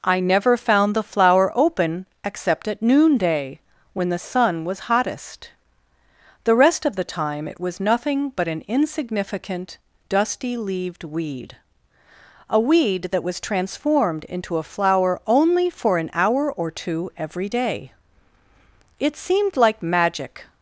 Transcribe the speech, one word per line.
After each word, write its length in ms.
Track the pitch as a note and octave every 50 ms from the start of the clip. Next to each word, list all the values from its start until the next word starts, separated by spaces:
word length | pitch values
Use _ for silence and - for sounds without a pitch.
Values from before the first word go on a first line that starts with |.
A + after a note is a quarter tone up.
| -
I 160 | F#3+ F#3 F#3
never 380 | F#3 F3+ F#3 G3+ - B3 A#3+
found 380 | A#3 - - G#3+ G3+ G3+ G#3 G3+
the 80 | A3 G#3
flower 480 | - - G#3 F#3 F3+ F3+ F#3+ F#3+ - -
open 540 | B3 D4 E4+ - - E3+ D#3+ E3 F3+ F#3 _ _ _ -
except 440 | G3+ - - - F#3 D#3+ - -
at 140 | G#3+ G#3 -
noonday, 760 | A3 A#3 C4 C#4+ D#4 D#4+ D4 A3 F#3 E3+ D#3+ D3 C#3 C3 C3 - _ _ _ _ _ _ _
when 160 | F#3+ F3+ F3+
the 100 | F3 F3
sun 460 | - - - B3+ B3 G3+ E3+ E3 D#3+
was 140 | E3+ F#3+ -
hottest. 720 | - - A#3 A#3+ B3+ - G#2 A#2+ - - - _ - - _ _ _ _ _ _ _ _ _ _ _ _ _ _ _ - _ _ _
The 120 | A#3 A3+
rest 320 | A#3 C4 E4 E4 - -
of 80 | C#4+ G3
the 80 | F#3+ F3
time 440 | - - F3 D#3 D3 D3 D3 D3+
it 120 | D#3 - -
was 200 | F3 F3+ F3 -
nothing 500 | F#3+ G#3 A#3 A#3 - D4 C#4+ C#4 C#4+ C#4
but 180 | - - F3
an 160 | E3 D#3+ D#3+ -
insignificant, 1080 | - A3 C4+ D4+ D4 - - C4+ A3+ A3 G3+ G3 - - F#3+ - - F#3 F3 F#3 - - _ _ _ _ _ _ _
dusty 480 | G3 G3 G#3+ G#3+ - _ - B3 A#3+
leaved 460 | A#3+ G#3+ G3 F#3+ F#3 F3+ F3+ E3+ _ -
weed, 520 | D3 D3+ E3 E3 D3+ C#3 B2+ - - - - _ _ _ _ _ _ _ _ _ _ - - - - - - - -
a 100 | - A3
weed 440 | A3+ B3+ D#4+ E4+ D4+ G#3+ F#3 F3+ E3+ F3
that 120 | - F3+ A#2+
was 160 | F3 F3+ -
transformed 840 | - - G#3+ F#3 F#3 F#3+ - - - D4 D4+ D4 A#3 F3 D#3+ D#3 -
into 320 | - - F3+ - - E3+
a 60 | D#3+ D#3
flower 580 | - - - G3+ F#3+ F#3+ F#3+ F#3 F#3 F3+ - _
only 420 | - A3+ C#4 D#4 E4+ F4 F4+ F4+ F4+
for 300 | - - - A3 F#3 E3+
an 100 | D#3+ - -
hour 360 | E3 F3+ G#3+ B3 C4+ D4 D4
or 220 | - - E3+ E3
two 400 | D#3+ - - F#3 E3 D#3+ F3 F#3 _
every 320 | - D#3+ D#3 - F3 F#3+ G3+
day. 440 | A3 A#3+ B3+ A3+ D3+ - - C3 _ _ _ _ _ _ _ _ _ _ _ _ _ _ _ _ _ _ _ _ _ _
It 160 | C4 D4 D4+
seemed 400 | - - - F4+ G4+ G#4 G4 -
like 260 | C4+ A#3+ A3 A3 -
magic. 640 | F3 E3 F3 F3 E3+ E3+ - - C3+ - _ - - _ _ _